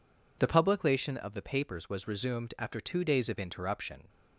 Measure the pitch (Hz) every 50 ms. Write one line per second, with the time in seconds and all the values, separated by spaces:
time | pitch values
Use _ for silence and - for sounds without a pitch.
0 | _ _ _ _ _ _ _ - - - - 165 165 196 202 196 - 151 135 131
1 | - - 135 - - 104 107 104 - - - 135 143 - 92 85 - - 101 95
2 | - - 104 98 117 127 123 120 120 117 - - 120 - - 117 - - - 175
3 | 180 156 143 131 117 - 104 - 95 90 - - 90 95 104 - - - - 67
4 | - - _ - _ _ _